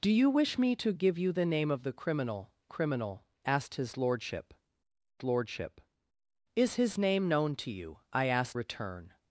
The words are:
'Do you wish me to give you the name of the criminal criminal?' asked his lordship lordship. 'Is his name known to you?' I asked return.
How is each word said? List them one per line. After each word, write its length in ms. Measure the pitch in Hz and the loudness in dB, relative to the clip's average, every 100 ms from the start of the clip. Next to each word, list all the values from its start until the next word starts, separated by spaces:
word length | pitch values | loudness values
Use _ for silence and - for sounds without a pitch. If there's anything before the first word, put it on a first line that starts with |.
'Do 80 | 202 | 4
you 220 | 220 269 | 6 6
wish 260 | 277 294 - | 4 2 2
me 180 | 247 | 0
to 180 | 240 226 | 2 -2
give 260 | 170 190 170 | 2 2 2
you 120 | 185 | 0
the 140 | 175 | 2
name 240 | 170 156 151 | 2 2 2
of 140 | 139 | 0
the 100 | 135 | -4
criminal 580 | - - 156 123 104 92 _ _ | -4 -2 -2 -2 -4 -10 _ _
criminal?' 580 | - 156 131 107 98 _ _ | -4 -2 0 -4 -8 _ _
asked 300 | 135 139 - | 0 0 -2
his 200 | - 123 | -6 -6
lordship 600 | 131 127 120 - 90 - - _ _ _ _ _ _ | 0 0 0 -4 -8 -10 -20 _ _ _ _ _ _
lordship. 600 | 131 123 117 - 87 - _ _ _ _ _ _ _ - | -2 0 -2 -8 -10 -12 _ _ _ _ _ _ _ 0
'Is 200 | 247 - | 2 2
his 200 | 240 190 | 0 2
name 320 | 196 196 185 | 2 2 2
known 260 | 151 151 | 2 0
to 160 | 139 - | -4 -8
you?' 280 | 95 82 - _ | -8 -10 -14 _
I 140 | 131 | -2
asked 340 | 135 123 123 | 2 2 0
return. 600 | 123 117 - 101 90 87 _ _ | -4 -6 -8 -8 -8 -16 _ _